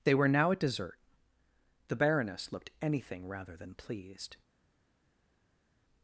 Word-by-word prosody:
They 145 -2 +7
were 140 +1 +6
now 145 +5 +6
at 190 -1 +1
dessert; 130 -8 -2 0.9
the - - -1
baroness 145 - +2
looked - - -10
anything 130 -12 -3
rather 95 -3 -10
than 90 +1 -14
pleased. 100 -4 -11
125 Hz, 120 wpm, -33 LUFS, 95-150 Hz, 0.9 s, They